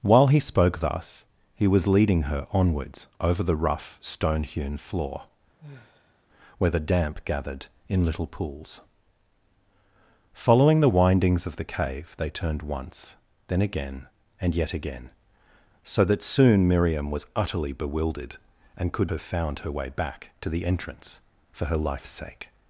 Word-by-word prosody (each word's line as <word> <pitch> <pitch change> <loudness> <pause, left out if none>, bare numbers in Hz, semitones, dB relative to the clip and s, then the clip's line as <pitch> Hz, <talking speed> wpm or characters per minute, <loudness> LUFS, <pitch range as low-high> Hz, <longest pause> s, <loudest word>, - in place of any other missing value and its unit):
While 120 +7 +8
he 150 +3 +6
spoke 90 - +3
thus - - -4 0.3
he 105 - +2
was 95 -2 +4
leading 100 -4 +4
her 70 -1 -5
onwards 90 -9 -1
over 85 +1 0
the 85 -1 +1
rough, 75 -2 -3
stone 80 0 +1
hewn 75 -2 -6
floor, - - -6 1.3
where 85 - +2
the 85 - 0
damp 80 -1 -1
gathered 70 -1 -6 0.2
in 95 -3 +2
little 80 -1 -3
pools. 75 0 -9 1.5
Following 140 +7 +6
the 145 -3 +6
windings 90 -2 +4
of - - -8
the - - -6
cave 70 +5 -6
they - - -4
turned 80 -2 -4
once, 75 -3 -6 0.3
then 90 +1 +1
again 70 -10 -5 0.3
and 85 -2 0
yet 80 -3 -1
again, 65 -1 -8 0.7
so - - +3
that 105 - +1
soon 110 -10 +7
Miriam 80 -5 +1
was 75 0 -4
utterly 70 -2 -2
bewildered 80 +3 -5 0.4
and 90 -1 -3
could - - -1
have - - -4
found 80 -5 -4
her - - -7
way 65 -1 -6
back 70 - -7
to - - -7
the 85 +2 -3
entrance 90 0 -5 0.3
for - - -6
her 80 0 -1
life's 70 -4 -4
sake. - - -5
85 Hz, 150 wpm, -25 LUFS, 75-95 Hz, 1.5 s, While